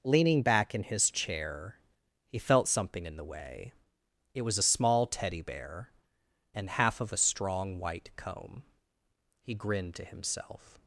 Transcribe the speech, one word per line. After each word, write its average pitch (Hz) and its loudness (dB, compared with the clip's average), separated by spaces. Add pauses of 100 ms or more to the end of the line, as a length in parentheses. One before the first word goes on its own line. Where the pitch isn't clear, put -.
Leaning 156 6
back 113 4
in 110 -2
his - 2
chair, 78 -6 (520)
he 117 -6
felt 127 6
something 95 -2
in 78 -10
the 78 -10
way. 73 -12 (600)
It 131 -4
was 110 0
a 98 2
small 117 4
teddy 90 -4
bear 71 -10 (640)
and 95 -6
half 117 2
of 117 -4
a 92 -4
strong 95 0
white 85 -6
comb. - -12 (800)
He 123 -8
grinned 101 -4
to - -8
himself. - -10 (100)